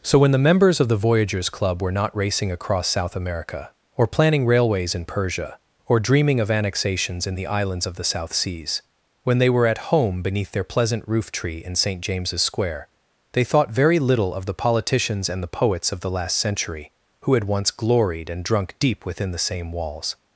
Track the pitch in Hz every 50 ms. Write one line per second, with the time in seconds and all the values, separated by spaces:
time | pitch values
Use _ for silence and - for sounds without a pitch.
0 | - - - 139 143 139 135 131 135 151 180 190 196 185 165 - 135 113 117 101
1 | 101 117 117 110 107 92 - 95 90 - - - 104 92 92 87 95 90 92 101
2 | 104 104 - 104 98 101 - - 107 95 87 - - - 104 92 87 - - 101
3 | 90 87 - 92 90 90 87 82 82 - - 76 69 - _ _ _ _ _ -
4 | 120 - - - 156 156 156 143 127 117 120 120 123 113 104 92 90 87 - 90
5 | 82 - - 101 95 92 - - 80 - - _ _ _ _ _ _ - 123 117
6 | 101 - 131 147 147 147 139 123 107 101 110 107 104 101 - - - 101 95 90
7 | - - 90 87 - 101 92 92 92 73 104 104 101 98 92 90 - 101 87 87
8 | 87 - - 87 82 82 - - - 101 87 82 78 - - - _ _ _ _
9 | _ _ _ _ _ 127 123 123 127 127 123 123 120 113 113 - - - - 160
10 | 127 101 90 90 87 98 95 101 98 - - 104 92 - - 127 120 110 120 107
11 | - - 110 113 104 - - - - 87 80 80 - 87 90 - - 104 95 90
12 | 87 - 95 92 90 - 92 85 - - - - 101 87 78 73 - _ _ _
13 | _ _ _ _ _ _ - 127 120 - - 147 147 104 110 127 139 160 175 170
14 | 139 123 131 117 101 92 - 95 92 101 95 - - 120 117 113 104 - 131 123
15 | - - 107 98 95 - 90 95 90 - - - 131 113 95 85 - - - 87
16 | - 92 92 90 87 85 - - - 107 101 - - - 82 78 73 - _ _
17 | _ _ _ _ - 139 135 120 104 98 101 101 98 - - - 110 110 120 120
18 | 110 92 82 82 80 82 85 90 87 - 113 104 95 - - _ - 135 101 _
19 | - 92 85 - 104 92 90 85 - - 92 87 85 82 82 85 82 78 73 78
20 | - - - _ _ _ _